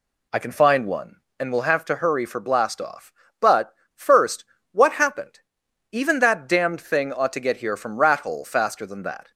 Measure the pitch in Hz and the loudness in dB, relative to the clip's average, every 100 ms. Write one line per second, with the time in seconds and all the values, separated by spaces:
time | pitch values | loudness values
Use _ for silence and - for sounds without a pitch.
0 | _ _ _ 120 123 - 147 139 104 82 | _ _ _ -6 -6 2 4 4 0 -6
1 | 60 _ _ _ 131 123 139 160 - 143 | -8 _ _ _ -4 -2 0 -2 -2 -4
2 | 165 143 120 123 107 127 113 - - - | -2 -2 -4 -8 -2 0 0 -6 -12 -14
3 | - _ _ _ 220 127 - _ _ _ | -20 _ _ _ 2 2 0 _ _ _
4 | - 262 127 - _ _ _ 180 294 - | 4 4 4 -4 _ _ _ 2 2 4
5 | 285 285 - _ _ _ _ _ _ 220 | -2 -2 -14 _ _ _ _ _ _ -4
6 | 269 294 240 208 135 175 175 165 - 151 | -2 2 2 2 0 0 0 -4 -2 -2
7 | 139 123 131 135 127 120 113 104 113 107 | -2 -2 -4 -2 -4 -4 -6 -6 -8 0
8 | 151 147 101 76 71 127 107 - 101 101 | 2 2 -2 -8 -4 -2 -2 -6 -12 -10
9 | 87 73 _ | -10 -12 _